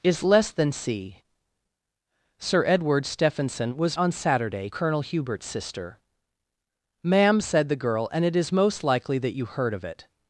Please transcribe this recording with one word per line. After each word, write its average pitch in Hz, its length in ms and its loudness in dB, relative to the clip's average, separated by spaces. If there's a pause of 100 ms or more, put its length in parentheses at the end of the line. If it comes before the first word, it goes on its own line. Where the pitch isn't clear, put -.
Is 180 200 2
less 208 260 4
than 147 220 0
c 98 500 -8 (1160)
Sir - 260 2
Edward 151 400 2
Stephenson 131 720 -2
was 165 220 -2
on 175 180 2
Saturday 113 600 -2
Colonel 156 320 -2
Hubert's 131 440 -6
sister, 92 540 -10 (1040)
ma'am," 202 380 4
said 151 260 2
the 143 80 0
girl," 117 380 0
and 165 100 0
it 170 100 0
is 170 160 0
most 196 320 2
likely 135 360 0
that 123 160 -2
you 131 100 -4
heard 117 300 -4
of 92 100 -8
it." 82 240 -12 (220)